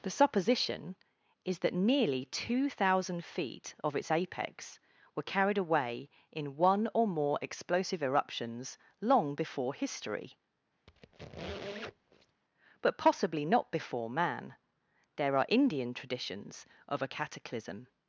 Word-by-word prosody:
The 190 - -3
supposition 225 -4 +3 0.5
is 185 -2 -2
that - - +1
nearly 195 - +3
two 250 - 0
thousand 185 -4 +2
feet - - -7
of 150 -1 -1
its - - -3
apex 165 +3 -3 0.3
were - - -6
carried 195 +2 +3
away 145 -7 0 0.2
in 145 -3 -7
one 190 +6 +5
or 230 0 +5
more 150 -7 +1
explosive 180 -1 -2
eruptions 130 -2 -1 0.2
long 220 - +4
before 140 -4 -3
history, 275 0 -6 2.4
but - - +3
possibly 205 - +3
not 210 +8 +3
before 125 -8 -4
man; 120 - -1 0.6
there 140 -2 +1
are 135 - +4
Indian 210 - +3
traditions 125 -7 -7 0.2
of - - -2
a - - -1
cataclysm. 105 +5 -8
170 Hz, 115 wpm, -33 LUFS, 140-205 Hz, 2.4 s, one